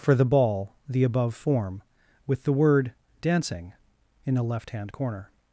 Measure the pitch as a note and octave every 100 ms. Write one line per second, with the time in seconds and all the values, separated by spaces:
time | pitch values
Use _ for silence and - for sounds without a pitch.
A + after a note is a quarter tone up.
0 | - C3 C3 C#3 A#2+ G2 G2+ _ - B2+
1 | B2+ B2 A#2+ A2+ D#3+ C3 G2 F#2+ _ _
2 | _ _ - C3 - C#3 D3+ C#3+ B2+ _
3 | _ _ D#3+ E3+ - F2 F2 - _ _
4 | _ _ - C3 A#2 A#2 - A2+ G2+ -
5 | C3 G2+ G#2 _ _